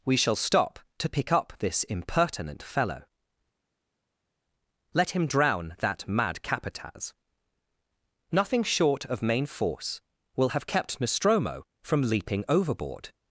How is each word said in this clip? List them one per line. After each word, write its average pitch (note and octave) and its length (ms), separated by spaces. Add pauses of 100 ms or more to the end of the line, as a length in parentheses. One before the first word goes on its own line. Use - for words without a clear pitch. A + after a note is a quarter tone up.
We C3 100
shall A#2 200
stop - 440 (180)
to - 120
pick - 220
up - 280
this - 260
impertinent F2+ 760
fellow. F2 400 (1900)
Let F3 160
him F3 160
drown G#2+ 520
that - 300
mad G2+ 340
Capataz." - 720 (1200)
Nothing G3+ 300
short D3 440
of B2 160
main A#2 240
force - 540 (360)
will C3 140
have - 180
kept - 340
Nostromo A#2+ 640 (200)
from D3 200
leaping G#2+ 460
overboard. C#3 640 (200)